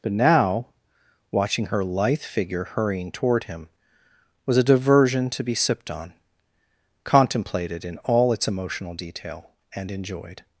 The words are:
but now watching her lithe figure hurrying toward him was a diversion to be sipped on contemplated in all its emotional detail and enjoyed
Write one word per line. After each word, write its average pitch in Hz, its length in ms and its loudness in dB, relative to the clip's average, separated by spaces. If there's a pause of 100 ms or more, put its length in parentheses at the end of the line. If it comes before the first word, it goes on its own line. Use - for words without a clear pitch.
but 107 100 -4
now 117 560 4 (640)
watching 104 360 0
her 104 160 -2
lithe 98 380 0
figure 92 420 -4
hurrying 95 480 -4
toward 120 340 0
him 82 240 -12 (760)
was 123 120 4
a 127 60 6
diversion 131 680 4
to - 120 -8
be 120 120 -4
sipped - 360 -4
on 80 220 -10 (920)
contemplated 92 800 2
in 87 140 -8
all 123 340 2
its 104 140 -2
emotional 95 460 -6
detail 85 580 -12 (240)
and 98 160 -6
enjoyed 95 520 -10 (160)